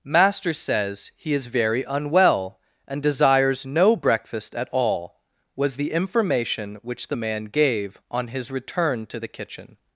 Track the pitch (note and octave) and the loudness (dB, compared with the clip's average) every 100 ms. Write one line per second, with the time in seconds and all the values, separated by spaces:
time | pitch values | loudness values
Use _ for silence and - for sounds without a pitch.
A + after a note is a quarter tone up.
0 | C#3 E3 G3 G3 F3+ D#3 - A2+ G2+ G2+ | 2 4 4 2 -2 -2 0 0 -2 -4
1 | - _ D#3 C#3+ A#2+ A#2+ A2+ A#2 C3+ C#3 | -8 _ -2 -2 0 0 0 0 -2 -4
2 | D3 F3 F3+ G#2+ F#2+ _ _ _ - C#3+ | 2 4 4 4 -4 _ _ _ -8 -2
3 | D3 C3 C#3+ C3+ C3+ C3 C3+ D3 G3 G#3+ | -2 4 4 6 2 0 -2 2 4 4
4 | C3+ A2+ - A2 - A#2 B2+ C3 A#2+ F#2 | 2 0 -2 -8 -6 -6 -2 0 0 0
5 | F2 _ _ _ _ - C#3+ B2 C#3+ D#3+ | -6 _ _ _ _ -2 -2 0 -2 0
6 | F#3 A#3 G3 C3 A#2 - G#2 G#2 A#2 B2 | 0 0 2 0 0 -4 -6 -8 -8 -6
7 | - C3 A2+ G#2+ G#2+ D3 D3 A2+ G2+ - | -4 -2 -2 -4 -2 2 2 2 -4 -10
8 | _ B2 B2 C3 A#2+ C3 - - E3 A#2+ | _ -6 -4 -4 -4 -4 -6 -2 -2 -2
9 | A2 A#2 A2 - G#2 - G2 G#2+ _ | -6 -8 -10 -10 -12 -12 -16 -20 _